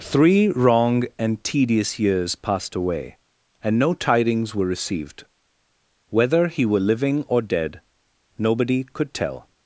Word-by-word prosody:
"Three 185 Hz, +9 st, +5 dB
wrong 120 Hz, -4 st, +3 dB, 0.2 s
and 110 Hz, -1 st, -2 dB
tedious 115 Hz, -5 st, 0 dB
years 95 Hz, -4 st, 0 dB
passed 100 Hz, -2 st, -4 dB
away, 90 Hz, -1 st, -4 dB, 0.5 s
and 110 Hz, +1 st, +1 dB
no 145 Hz, +8 st, +3 dB
tidings 115 Hz, -6 st, +1 dB
were 100 Hz, -2 st, 0 dB
received. 90 Hz, -5 st, -5 dB, 0.8 s
Whether 125 Hz, +11 st, +3 dB
he 160 Hz, -7 st, -1 dB
were 105 Hz, -2 st, +2 dB
living 135 Hz, +9 st, 0 dB
or 120 Hz, -1 st, +2 dB
dead, 80 Hz, -8 st, -4 dB, 0.6 s
nobody 125 Hz, +4 st, 0 dB
could 145 Hz, +2 st, -6 dB
tell. 65 Hz, -1 st, -6 dB
115 Hz, 130 wpm, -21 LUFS, 105-130 Hz, 0.8 s, Three